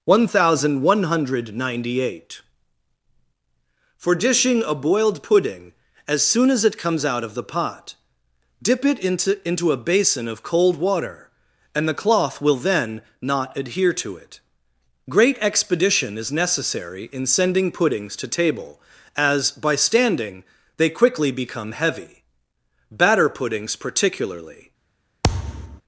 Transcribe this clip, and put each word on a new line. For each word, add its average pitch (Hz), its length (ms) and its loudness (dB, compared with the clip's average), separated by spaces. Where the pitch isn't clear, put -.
One 214 220 6
thousand 151 540 2
one 190 220 4
hundred 135 500 -2
ninety 120 440 -4
eight. 110 440 -6
For 175 160 2
dishing 240 480 2
a 151 100 -2
boiled 180 500 0
pudding 98 520 0
as 147 160 0
soon 254 260 4
as 233 140 2
it 214 140 2
comes 165 260 -2
out 123 180 0
of 107 120 -8
the 117 100 -6
pot, - 520 -6
dip 254 240 2
it 277 120 2
into 185 480 -2
into 170 260 0
a 135 40 2
basin 127 500 0
of 113 160 -8
cold 175 360 2
water, 147 500 -4
and 156 120 0
the 156 80 0
cloth 196 460 2
will 143 160 4
then 123 460 -2
not 135 380 -2
adhere 165 340 0
to 104 240 -6
it. - 240 -20
Great 226 320 4
expedition 180 760 0
is 110 160 -6
necessary 117 800 -4
in 131 140 -6
sending 185 440 2
puddings 120 460 -2
to 127 120 -10
table, 120 520 -2
as, 143 320 0
by 151 260 -2
standing, 131 680 0
they 160 100 2
quickly 156 420 2
become 120 420 -6
heavy, 143 520 -6
batter 175 380 4
puddings 110 480 -4
particularly. 92 920 -4